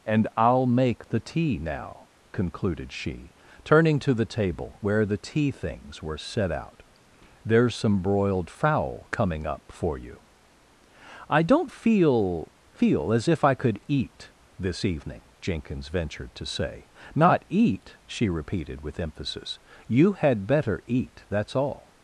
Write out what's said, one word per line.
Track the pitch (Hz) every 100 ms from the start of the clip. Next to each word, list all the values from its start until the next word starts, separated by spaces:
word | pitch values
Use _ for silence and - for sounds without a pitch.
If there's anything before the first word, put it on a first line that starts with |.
"And | - 110 107
I'll | - 113 131
make | 131 120 127 107 -
the | 117
tea | - 160 165 85
now," | 80 139 98 - - _ _
concluded | - 87 - 101 71 65
she, | - - 62 65 _ - -
turning | - 156 165 147
to | 143
the | 113
table | 113 - 98 76 62 -
where | 101 107
the | 104 104
tea | - 156 143
things | - 87 64 69 -
were | 78 78
set | - 117 95
out. | 71 - - - _ _ _ - -
"There's | 107 113 123
some | - 117 101
broiled | 92 101 98 92 85
fowl | - 151 147 69 58 -
coming | - 101 78
up | 78 67 -
for | - 87 69
you." | 60 57 _ _ _ _ _ _ _ - - - -
"I | 151
don't | 165 175 262
feel | - 226 214 160 120 95 85 - _ _
feel | - 233 113 76
as | 117 135
if | 160
I | 143
could | 135 127 101 -
eat | 143 104 - - _ _ -
this | 92 87
evening," | 104 78 71 - - _
Jenkins | - 82 - 69 69
ventured | 90 80 - 64
to | - -
say. | - 78 - - - -
"Not | 139 170 139 -
eat!" | 185 226 95 - - -
she | - 107
repeated | 82 - 98 76 65
with | 73 -
emphasis. | 80 - - - - - - - -
"You | 113 190
had | 190 151 113 98
better | 147 117 90 -
eat | 123 71 - -
that's | 101 104 131
all. | 139 - - _